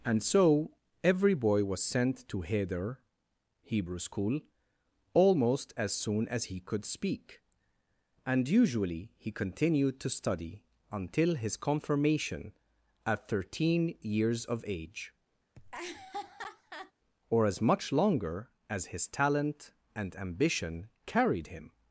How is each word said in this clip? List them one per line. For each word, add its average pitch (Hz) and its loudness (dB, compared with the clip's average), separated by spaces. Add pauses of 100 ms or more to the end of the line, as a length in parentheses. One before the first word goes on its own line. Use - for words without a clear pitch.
And 110 2
so 165 6 (320)
every 190 4
boy 107 4
was 95 -2
sent 127 0
to 98 -4
heder 95 -4 (600)
(Hebrew 90 -2
school) 110 -2 (760)
almost 175 4
as 104 -2
soon 107 0
as 123 -2
he 92 -8
could 104 -4
speak; - -6 (840)
and 131 0
usually 113 2
he - -8
continued 139 0
to 135 -6
study 92 -4 (280)
until 151 0
his 110 -4
confirmation, 147 -2 (520)
at 107 -2
thirteen 165 0
years 110 0
of 117 -6
age, - -8 (2250)
or 113 2
as 101 0
much 147 0
longer 120 0 (200)
as 98 -8
his - -6
talent 143 -2 (200)
and 101 -6
ambition 92 -4 (180)
carried 180 0
him. 80 -16 (180)